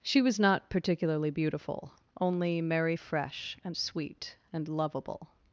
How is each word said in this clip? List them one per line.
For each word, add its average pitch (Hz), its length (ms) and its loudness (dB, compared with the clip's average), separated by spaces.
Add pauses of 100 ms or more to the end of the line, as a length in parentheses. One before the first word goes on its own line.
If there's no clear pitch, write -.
She - 200 4
was 247 180 4
not 196 300 4
particularly 160 600 0
beautiful, 151 600 -2 (280)
only 175 420 2
merry 165 340 2
fresh, - 680 -6
and 170 140 -6
sweet, - 640 -6 (160)
and 156 160 -4
lovable. 156 600 -4 (240)